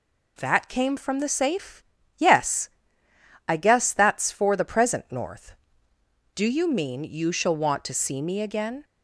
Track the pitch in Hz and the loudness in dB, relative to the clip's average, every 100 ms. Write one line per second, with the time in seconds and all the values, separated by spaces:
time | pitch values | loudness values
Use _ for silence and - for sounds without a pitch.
0 | _ _ _ - 131 175 - 254 262 277 | _ _ _ -10 0 0 0 -2 -2 -2
1 | - 269 285 - 269 381 - - _ _ | -4 -4 -2 0 0 -2 -8 -20 _ _
2 | _ _ 339 143 - - - _ _ _ | _ _ 6 6 4 -6 -6 _ _ _
3 | _ _ _ - - 160 196 247 - - | _ _ _ -12 -4 2 4 4 2 4
4 | 208 - - - 202 196 - 220 240 131 | 4 4 -6 0 0 2 0 2 2 0
5 | - 127 87 87 - - _ _ _ _ | -6 -8 -8 -10 -20 -20 _ _ _ _
6 | _ _ _ - 214 277 349 233 139 123 | _ _ _ -2 0 0 0 0 -2 -6
7 | 156 151 165 175 185 156 151 139 - 127 | -8 -4 -2 0 -2 0 0 0 -4 -6
8 | - 135 156 196 214 214 214 262 - _ | -4 -4 -4 -4 -4 -4 -6 -8 -16 _